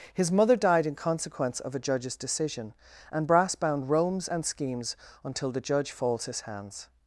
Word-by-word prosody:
His 185 -2 +1
mother 215 +6 +7
died 175 -7 +4
in 155 -2 -3
consequence 160 -6 -2
of 140 - -8
a - - -2
judge's 130 -2 -2
decision, 135 -4 -3 0.4
and 155 0 -2
Brassbound 165 -5 +3
roams 175 +4 +2
and 170 -2 -3
schemes 125 -5 -3 0.3
until 135 0 -4
the 130 - -3
judge 145 0 -1
falls 120 -3 -2
his 125 - -5
hands. 100 - -11
145 Hz, 170 wpm, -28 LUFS, 125-170 Hz, 0.4 s, mother